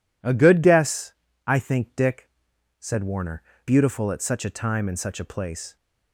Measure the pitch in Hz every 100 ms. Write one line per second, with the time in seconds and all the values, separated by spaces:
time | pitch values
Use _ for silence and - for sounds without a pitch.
0 | _ _ 113 123 160 180 175 165 147 -
1 | - _ _ _ - 135 - 131 113 -
2 | 131 - _ _ _ _ _ _ - 113
3 | 98 98 87 80 _ _ - 135 135 -
4 | 104 87 - 123 107 - 113 110 101 90
5 | 101 - 90 - 90 82 - _ _ _
6 | _